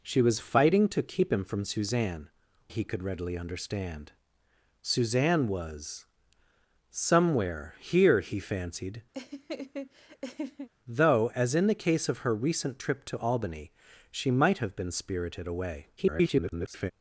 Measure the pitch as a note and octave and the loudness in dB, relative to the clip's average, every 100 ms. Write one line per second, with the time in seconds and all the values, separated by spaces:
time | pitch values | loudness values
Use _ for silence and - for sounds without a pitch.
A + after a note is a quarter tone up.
0 | - C3 A#2+ A2 - B2 D3+ G3 G#3 - | 0 4 4 2 2 4 6 6 4 0
1 | - - F3+ G2+ F#2 G2+ G2+ A2 G#2 A#2+ | -4 -2 2 0 0 -4 -4 -4 -2 0
2 | G#2+ E2 D2+ _ _ _ _ A#2 - F#2 | -2 -4 -12 _ _ _ _ -6 -4 -4
3 | F#2+ F2+ F2+ F2 E2+ F2+ - G#2 F#2 D2+ | -4 -4 -4 -6 -6 -8 -6 -6 -6 -8
4 | D2+ _ _ _ _ _ _ _ - - | -14 _ _ _ _ _ _ _ -4 0
5 | A#2 B2 D3 F3 A#2 F#2+ E2 D2+ D2 - | 2 2 4 2 2 -2 -6 -10 -12 -16
6 | _ _ _ _ _ _ _ _ _ - | _ _ _ _ _ _ _ _ _ -8
7 | - E3+ F3 C3+ F#2 D#2+ D2 - - F3 | 2 4 4 2 0 -4 -10 -16 0 4
8 | F#3+ A2 - G2+ - G2 F2+ - F#2+ A2 | 6 6 2 -8 -4 -6 -6 -8 -10 -12
9 | _ C4+ - C#4 _ D#4 C4+ C#4 C4+ _ | _ -16 -14 -18 _ -12 -10 -12 -14 _
10 | _ D#4 B3+ - C4+ - C4+ _ - A#2 | _ -14 -14 -8 -10 -10 -16 _ -8 2
11 | D#3+ A#2+ A#2 - B2 D3+ G3+ G#3 F3 D#3+ | 4 6 2 0 2 4 2 2 0 0
12 | - B2 B2+ G#2+ C#3 E3 C#3+ A#2+ - C3 | 0 -2 -2 0 0 -2 -4 -6 -4 -4
13 | - - A#2 B2 G2+ D#2 D2+ _ - - | -4 -4 -2 0 -2 -8 -14 _ -20 -20
14 | _ - C3+ B2+ D#3+ G3 G2+ - F2+ - | _ -4 0 4 4 2 -2 -4 -6 -6
15 | - F2+ E2+ - F2 F2 F2+ D2 - - | -6 -4 -4 -6 -6 -4 -6 -8 -14 -2
16 | F#3+ - E3+ - E2+ E2+ E2 - F#2 _ | -2 2 2 2 0 -4 -8 -6 -8 _